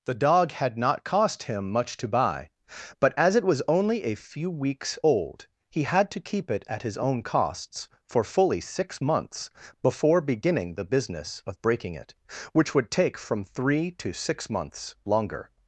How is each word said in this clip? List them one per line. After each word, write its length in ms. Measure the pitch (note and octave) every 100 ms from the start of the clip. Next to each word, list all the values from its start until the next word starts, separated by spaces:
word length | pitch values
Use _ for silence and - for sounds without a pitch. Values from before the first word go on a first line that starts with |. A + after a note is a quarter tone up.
The 100 | -
dog 360 | A#2 C#3+ F3+ F3
had 280 | - C3 A2+
not 240 | B2 C#3+
cost 400 | - F#3+ G#3+ -
him 260 | - G#2 G2
much 260 | A2 B2 -
to 100 | A2+
buy, 420 | A#2+ A#2+ C#2+ - _ _ - - -
but 140 | C3+ -
as 180 | E3+
it 80 | A3
was 180 | F#3 C3+ -
only 360 | E3+ G#3 A#3
a 120 | A2+
few 340 | G#2 - - F3
weeks 480 | D#3+ C#3 C3+ - -
old 440 | D#3 A2+ D2 - - _ _
he 120 | E3
had 280 | C3+ F3+ G3+
to 80 | G3
keep 300 | - G3+ -
it 140 | G#2 -
at 140 | G#2+
his 140 | A#2 G2+
own 260 | B2+ B2+
costs 640 | - D3 E2 - - - - _ _
for 180 | B2
fully 360 | G#2 - F#3 F#2
six 400 | - - F#3 -
months 500 | C3 C#3+ B1+ - - _ - _
before 380 | C3 - D3+ F3
beginning 540 | C#3+ A2+ E3 D#3 F2
the 100 | F2
business 580 | F#2 C3+ C3 E2+ D2 - -
of 140 | E2+
breaking 340 | A2+ A#2 F#2+
it, 200 | D#2 - _ _ - -
which 220 | D#3 D#3
would 160 | C#3+ A2+
take 280 | - D#3+ -
from 260 | - G#2+
three 460 | G2 - C3 D3 F3
to 200 | F3 G#2
six 360 | E2+ - D#3 -
months 460 | G2+ D2 - - -
longer. 460 | G2+ G#2+ G2+ C#2+ - _